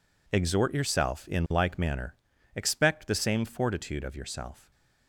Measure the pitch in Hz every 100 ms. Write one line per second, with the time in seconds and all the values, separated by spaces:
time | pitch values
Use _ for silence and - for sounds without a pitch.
0 | _ _ _ 104 87 98 123 143 139 -
1 | 65 67 - 90 85 85 90 - 85 67
2 | 62 _ _ _ _ - - - 156 156
3 | - 107 113 110 113 - 123 95 - 73
4 | 67 69 65 - 62 - _ _ _ _